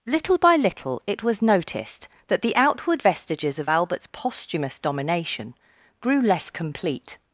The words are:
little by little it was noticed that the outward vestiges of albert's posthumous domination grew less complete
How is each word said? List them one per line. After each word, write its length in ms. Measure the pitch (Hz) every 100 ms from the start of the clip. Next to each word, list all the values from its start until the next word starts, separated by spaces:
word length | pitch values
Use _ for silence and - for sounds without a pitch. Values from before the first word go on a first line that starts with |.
| -
little 320 | 311 - 359
by 160 | 339
little 480 | 330 226 - 131 127
it 160 | - -
was 220 | 220 202
noticed 640 | 226 196 160 - 107 - - _ _
that 140 | 185
the 140 | 233
outward 480 | - 277 - - 330
vestiges 580 | 202 160 - 156 151 139
of 140 | 147
albert's 380 | 160 175 - -
posthumous 720 | - 254 - - 165 135 -
domination 800 | 156 143 147 175 165 - 110 - _ _ _ _
grew 200 | 240 277
less 300 | 233 175 -
complete 680 | - 160 143 170 127 - - _